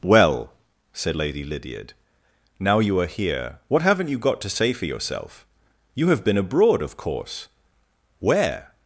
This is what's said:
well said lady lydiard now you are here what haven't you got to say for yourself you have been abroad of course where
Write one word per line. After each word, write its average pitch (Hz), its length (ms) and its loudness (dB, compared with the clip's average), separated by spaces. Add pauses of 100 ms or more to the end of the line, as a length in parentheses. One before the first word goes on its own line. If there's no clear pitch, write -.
well 85 500 6 (400)
said 80 240 -4
lady 73 280 -4
lydiard 65 500 -10 (640)
now 101 200 2
you 101 200 2
are 87 60 2
here 73 640 -6
what 151 140 2
haven't 185 260 0
you 143 100 -4
got 131 240 0
to 101 80 -8
say 117 240 0
for 98 120 -6
yourself 60 600 -8 (500)
you 160 140 0
have 143 140 2
been 104 140 2
abroad 135 440 2
of 71 160 -10
course - 500 -8 (720)
where 151 520 0 (140)